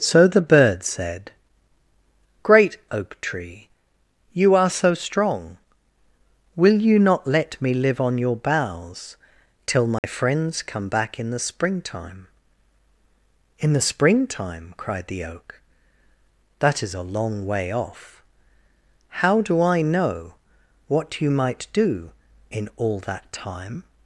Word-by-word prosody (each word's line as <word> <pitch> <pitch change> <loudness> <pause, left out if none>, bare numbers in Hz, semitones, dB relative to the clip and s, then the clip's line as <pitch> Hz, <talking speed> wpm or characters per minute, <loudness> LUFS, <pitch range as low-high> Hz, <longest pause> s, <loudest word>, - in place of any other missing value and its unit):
So 170 +2 +7
the 195 +2 +4
bird 135 - +6
said, 90 0 -6 1.1
"Great 215 -3 +7
oak 105 -5 -8
tree, 90 +4 -9 0.6
you 190 +2 +5
are 185 -1 +4
so 180 -1 +2
strong, 165 - -3 1.0
will 200 +5 +5
you 220 -1 +5
not 185 -7 +3
let 155 +2 -1
me 130 -1 0
live 130 0 0
on 125 -1 0
your 120 0 -1
boughs 105 - -4 0.5
till 125 - +2
my 115 -1 -3
friends 155 +5 -2
come 100 -3 -8
back 110 +3 -3
in 115 -1 -6
the 120 - -5
springtime?" 110 - -6 1.3
"In 150 -1 +1
the 140 -4 +2
springtime!" 100 - 0
cried 95 -2 -8
the 95 -1 -9
oak. 85 +1 -15 1.0
"That 145 0 +1
is 100 -4 -7
a 90 -1 -9
long 105 +1 -5
way 95 -3 -4
off. - - -8 1.0
How 195 +5 +4
do 175 -6 +1
I 175 -1 +2
know 155 - -2 0.5
what 155 +3 -3
you 150 - +1
might 130 -3 -2
do 145 - -1 0.4
in 110 0 -8
all 110 -4 -3
that 95 -2 -10
time? 100 - -11
125 Hz, 130 wpm, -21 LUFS, -, 1.3 s, So